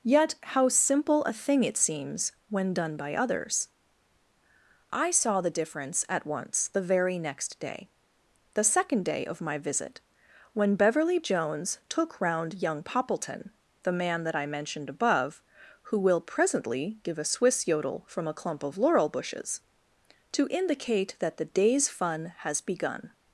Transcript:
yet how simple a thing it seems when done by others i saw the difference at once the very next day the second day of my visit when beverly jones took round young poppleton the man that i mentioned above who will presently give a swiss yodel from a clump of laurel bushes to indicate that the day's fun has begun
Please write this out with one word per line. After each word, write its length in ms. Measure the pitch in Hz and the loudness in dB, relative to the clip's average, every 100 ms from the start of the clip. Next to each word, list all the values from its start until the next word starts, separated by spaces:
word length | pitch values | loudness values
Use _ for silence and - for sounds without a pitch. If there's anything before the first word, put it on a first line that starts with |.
yet 320 | 226 294 311 - | 6 4 4 -2
how 260 | - 269 254 | -2 2 4
simple 560 | - - 277 302 302 | 4 4 2 4 2
a 80 | - | 2
thing 300 | 220 - 285 | -4 0 2
it 140 | 208 - | 2 2
seems 540 | - 151 139 156 - _ _ | -2 -2 -6 -4 -6 _ _
when 240 | 202 190 | -2 -2
done 240 | 175 160 151 | -2 -4 -6
by 160 | 143 | -4
others 560 | 156 240 82 - - - _ _ _ _ _ _ _ _ _ _ _ _ | -2 -2 -2 -2 -4 -6 _ _ _ _ _ _ _ _ _ _ _ _
i 200 | - 339 | -4 0
saw 300 | 349 233 196 | 2 2 2
the 100 | 175 | 0
difference 540 | 165 151 156 139 180 - | -2 -4 -6 -6 -4 -2
at 160 | 185 | -4
once 420 | 147 143 - - - | -2 -6 -4 -4 -2
the 140 | 196 | -4
very 380 | 180 185 180 180 | 2 2 2 -2
next 400 | 156 139 - - | -6 -6 -10 -8
day 300 | 147 - 190 _ _ _ _ _ _ | -10 -10 -14 _ _ _ _ _ _
the 80 | - | 2
second 420 | 214 359 370 233 | 4 2 2 0
day 200 | 165 151 | 0 -4
of 160 | - 170 | -6 -6
my 160 | 160 147 | -4 -4
visit 440 | 147 139 - - _ _ _ - - | -2 -4 -6 -14 _ _ _ -20 -8
when 220 | 214 202 | 2 2
beverly 440 | 202 202 277 320 359 | 6 6 6 2 0
jones 600 | - 185 156 156 180 - _ | 2 0 0 -4 -6 -8 _
took 320 | - 320 - | -2 -2 0
round 420 | 175 165 165 190 | 0 0 -4 -2
young 220 | 170 151 | -2 -2
poppleton 680 | - 247 254 190 - - - _ _ _ | -2 -2 0 -4 -4 -10 -12 _ _ _
the 100 | - | -2
man 300 | 180 175 170 | 0 0 -2
that 120 | 165 | -2
i 100 | 160 | -2
mentioned 440 | 147 147 147 156 135 | -4 -6 -6 -8 -10
above 520 | 135 233 165 131 - _ - - - | 0 2 4 0 -6 _ -20 -20 -20
who 160 | - 214 | -2 2
will 220 | 190 170 | 4 4
presently 760 | - - 370 - - 123 165 220 | 2 0 2 2 -2 -2 -4 -6
give 160 | - 151 | -8 -4
a 60 | |
swiss 420 | 151 - 247 254 - | -4 4 4 4 0
yodel 380 | 151 143 - - | 0 0 -6 -8
from 200 | - 160 | -4 -4
a 60 | |
clump 300 | 151 175 151 | -4 -6 -4
of 160 | 143 180 | -6 2
laurel 300 | 277 302 151 | 4 6 4
bushes 520 | 131 - - - - _ _ _ _ _ _ _ | -2 -6 -8 -8 -10 _ _ _ _ _ _ _
to 160 | - 285 | 0 0
indicate 680 | 349 370 - - 214 190 - | 0 0 -2 0 0 0 -2
that 180 | 165 - | -4 -4
the 80 | |
day's 440 | 156 - 208 277 269 | -2 4 4 4 0
fun 440 | - 175 160 165 - | 0 -2 -2 -8 -8
has 220 | 160 147 | -6 -4
begun 500 | - 180 147 - 175 _ _ | -4 -4 -4 -4 -14 _ _